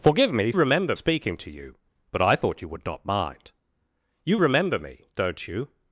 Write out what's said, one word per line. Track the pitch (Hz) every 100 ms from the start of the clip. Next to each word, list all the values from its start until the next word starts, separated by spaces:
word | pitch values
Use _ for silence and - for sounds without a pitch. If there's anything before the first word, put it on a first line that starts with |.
Forgive | 151 160 262
me | 123 107
remember | 190 139 151 175
speaking | 104 - 160 107 82
to | -
you, | 73 69 - _ _ _
but | 90
I | 92 131
thought | 98 -
you | 87
would | 80 -
not | 78
mind. | 101 101 78 67 - _ _ _ _ _ _ _
You | - 214
remember | 156 139 185 110
me, | 73 - _ -
don't | 92 82 -
you | 92 143 _ _